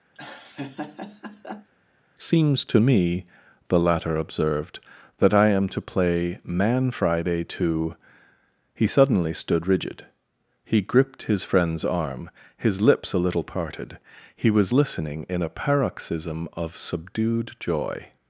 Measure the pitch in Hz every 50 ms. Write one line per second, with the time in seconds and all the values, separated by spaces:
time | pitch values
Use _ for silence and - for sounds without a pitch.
0 | _ _ _ - - - - - - - - - 135 135 - - 147 147 - -
1 | - - - _ - - - - - - - - - _ _ _ _ _ _ _
2 | _ _ _ _ - - 170 165 156 147 143 - - - - 110 110 135 131 98
3 | 87 87 87 92 - _ _ _ _ _ _ _ _ _ 92 87 85 87 85 80
4 | - 85 80 80 80 - - - 80 76 76 76 78 - - - _ - - -
5 | - _ _ _ 107 95 104 101 107 107 101 98 98 92 - - - - - 98
6 | 90 87 87 87 87 87 90 - _ - 87 90 98 110 123 131 131 127 117 -
7 | 101 85 85 85 85 87 85 85 85 - - - 90 82 82 80 80 82 85 _
8 | _ _ _ _ _ _ _ _ _ _ _ _ _ _ _ - 117 104 - 143
9 | 135 135 123 92 85 80 80 - - - 87 82 82 92 95 87 - - - -
10 | - _ _ _ _ _ _ _ _ _ _ _ _ - 113 107 98 - - 127
11 | 135 - - - - - 107 95 - - - 92 87 82 82 80 - 76 90 87
12 | 78 73 67 64 85 - _ - - - _ _ - 113 95 95 101 131 139 -
13 | - - - 90 87 90 85 87 80 - - 95 85 78 - - 60 - - -
14 | _ - - - - - _ _ - 113 107 107 98 95 117 139 143 - - -
15 | 80 76 73 80 - - 90 87 87 80 _ - - 143 143 143 127 92 - -
16 | - - 87 80 80 87 78 80 85 - - 90 85 82 85 - - - - 82
17 | 82 92 _ - 110 113 117 117 117 117 - _ - - 82 76 65 50 50 50
18 | - - _ _ _